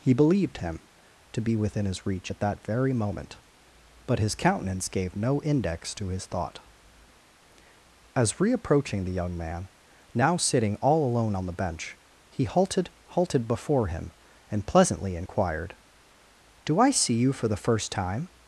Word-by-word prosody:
He 135 -4 +5
believed 160 +6 +4
him 85 -2 -7 0.5
to - - -3
be 115 0 0
within 105 -1 -1
his 95 -1 -5
reach 95 0 -4
at - - -8
that 100 -1 -2
very 130 +5 +1
moment, 105 -5 -4 0.7
but 120 -4 +1
his 105 -5 0
countenance 95 -1 +1
gave 95 0 -4
no 135 +7 0
index 115 - -1
to 100 -2 -7
his 95 +1 -5
thought - - -6 1.6
as 115 -5 +4
reapproaching 150 - +2
the 90 - -5
young 90 -1 -4
man 85 +3 -8 0.5
now 135 +9 +4
sitting 120 -11 +2
all 155 -1 +4
alone 115 -4 +1
on 95 -1 -4
the 85 - -6
bench, 85 -3 -6 0.3
he - - -2
halted 185 0 +1 0.2
halted 150 -9 +1
before 125 0 +1
him 80 -1 -8 0.4
and 105 -1 -3
pleasantly 165 - +4
inquired: 85 -3 -3 0.9
"Do 150 +10 +3
I 265 +3 +8
see 255 - +4
you 125 +4 +4
for 130 -3 -2
the 105 -2 -3
first 115 -3 +1
time? 105 - -4
110 Hz, 160 wpm, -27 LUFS, 95-140 Hz, 1.6 s, I